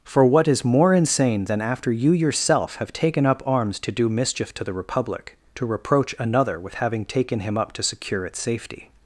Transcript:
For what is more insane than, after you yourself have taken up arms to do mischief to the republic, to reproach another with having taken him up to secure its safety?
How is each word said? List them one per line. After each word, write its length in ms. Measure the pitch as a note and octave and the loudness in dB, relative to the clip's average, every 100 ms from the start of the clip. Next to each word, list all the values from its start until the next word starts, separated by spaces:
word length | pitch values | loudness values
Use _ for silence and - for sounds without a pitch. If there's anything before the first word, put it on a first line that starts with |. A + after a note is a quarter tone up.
For 220 | - C#3+ | 0 4
what 220 | B2+ D3 D#3+ | 6 6 4
is 180 | B2+ | 2
more 280 | B2 B2 F#3 | 2 4 6
insane 520 | F#3 D#3+ - C3 G#2+ | 6 4 2 2 0
than, 160 | F#2+ G#2+ | -2 -2
after 300 | A2+ B2+ - | -2 -4 -2
you 200 | A#2 C#3 | 2 2
yourself 640 | F3 D#3 - - D3 F2 - | 2 2 0 0 0 0 -6
have 160 | A2 | -8
taken 320 | - D#3+ D#3 | -2 -2 2
up 160 | C#3 C3 | 2 0
arms 340 | C3+ C3 G#2+ G2 | 0 0 0 -4
to 100 | - | -6
do 180 | G2+ A#2 | 0 0
mischief 440 | A2 C3 - A2 | 0 -2 -4 -8
to 80 | - | -6
the 100 | G#2 | -8
republic, 640 | F#2 - C3 A2+ F2+ - _ _ | -8 -4 -4 -4 -8 -12 _ _
to 100 | - | -8
reproach 480 | A#2+ G#2+ - C#3+ C3 - | -6 -4 0 0 0 -4
another 400 | A#2 B2+ A#2+ E2 | 0 0 0 -4
with 160 | F#2+ | -10
having 300 | - A#2+ A2 | -4 -4 -2
taken 340 | G#2 C3+ B2 A2+ | -4 -2 -2 -4
him 180 | G2+ G#2+ | -2 -4
up 140 | G#2 | -4
to 100 | - | -4
secure 420 | G#2 - - G2+ | -6 -6 -6 -4
its 140 | F2+ - | -4 -6
safety? 520 | - A#2 - - - _ | -6 -6 -8 -16 -18 _